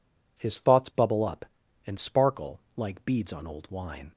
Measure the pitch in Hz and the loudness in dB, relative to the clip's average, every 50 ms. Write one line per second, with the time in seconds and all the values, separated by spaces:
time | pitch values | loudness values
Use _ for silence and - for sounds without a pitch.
0 | _ _ _ _ _ _ _ _ - 113 - - _ 135 127 131 127 - _ - | _ _ _ _ _ _ _ _ 0 2 2 4 _ 6 6 6 4 0 _ 0
1 | 117 104 107 107 110 - - _ - _ _ _ _ _ _ _ _ - 98 95 | 0 2 2 -2 -2 -4 -6 _ -16 _ _ _ _ _ _ _ _ -12 -2 -2
2 | - - _ 135 135 135 135 - 76 69 67 - _ _ _ - 113 101 95 - | -2 2 _ 4 4 4 2 -2 -12 -12 -12 -16 _ _ _ -8 -8 -8 -8 -8
3 | _ - 131 120 101 - 90 76 78 80 76 76 - _ 95 92 92 85 73 69 | _ -2 -2 -2 -2 -6 -8 -8 -10 -12 -12 -12 -12 _ -10 -10 -10 -10 -12 -14
4 | 69 76 _ | -16 -18 _